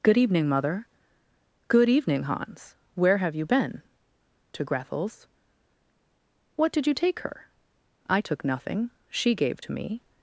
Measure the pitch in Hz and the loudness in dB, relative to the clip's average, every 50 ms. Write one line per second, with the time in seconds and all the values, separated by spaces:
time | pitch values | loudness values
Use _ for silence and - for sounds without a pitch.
0 | - 214 214 240 254 220 185 165 151 147 139 135 131 147 170 208 233 _ _ _ | 6 6 6 6 4 4 2 2 2 2 2 0 0 -2 -4 -6 -10 _ _ _
1 | _ _ _ _ _ _ _ _ _ _ _ _ _ _ - 233 240 233 247 294 | _ _ _ _ _ _ _ _ _ _ _ _ _ _ 4 4 6 6 4 2
2 | 277 - 143 135 139 139 - - - - - - - - _ _ _ _ _ 180 | 2 0 -2 -2 -2 -4 -6 -6 -6 -10 -12 -20 -20 -20 _ _ _ _ _ 2
3 | 180 180 196 196 190 165 151 156 156 156 247 269 190 - - - _ _ _ _ | 4 4 4 4 0 -2 -2 -4 -2 0 2 0 0 -2 -6 -12 _ _ _ _
4 | _ _ _ _ _ _ _ _ _ _ - - 147 - 143 127 139 - 139 143 | _ _ _ _ _ _ _ _ _ _ -8 -8 -4 -4 -2 -4 -4 -6 -6 -6
5 | 175 220 - - - _ _ _ _ _ _ _ _ _ _ _ _ _ _ _ | -6 -6 -8 -14 -20 _ _ _ _ _ _ _ _ _ _ _ _ _ _ _
6 | _ _ _ _ _ _ _ _ _ _ _ - 311 320 - 311 262 302 277 - | _ _ _ _ _ _ _ _ _ _ _ 0 0 2 2 0 0 0 0 2
7 | - 370 349 - - - - - - _ _ _ _ _ _ _ _ _ _ _ | 0 0 -2 -2 -8 -10 -10 -10 -20 _ _ _ _ _ _ _ _ _ _ _
8 | _ - 185 202 - - 151 - - 139 131 131 - - - 202 233 240 _ _ | _ -2 -2 -2 0 -2 -6 -4 -2 -4 -4 -4 -6 -6 -4 -4 -4 -6 _ _
9 | _ _ - - - 240 233 175 - - - - - - 143 131 135 151 214 240 | _ _ -8 -2 0 0 2 2 0 -2 -2 -6 -8 -8 -8 -8 -6 -8 -8 -10
10 | _ _ _ _ | _ _ _ _